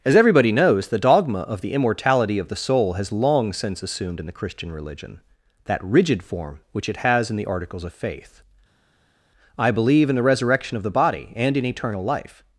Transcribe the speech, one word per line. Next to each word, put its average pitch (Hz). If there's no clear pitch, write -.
As 135
everybody 180
knows, 117
the 117
dogma 131
of 107
the -
immortality 120
of 90
the 101
soul 113
has 95
long 117
since 95
assumed 90
in 78
the 78
Christian -
religion 76
that -
rigid 123
form 76
which 104
it 104
has 120
in 110
the 104
articles 90
of 87
faith:" -
I 117
believe 135
in 135
the 123
resurrection 127
of 104
the 104
body 117
and 131
in 127
eternal 110
life." -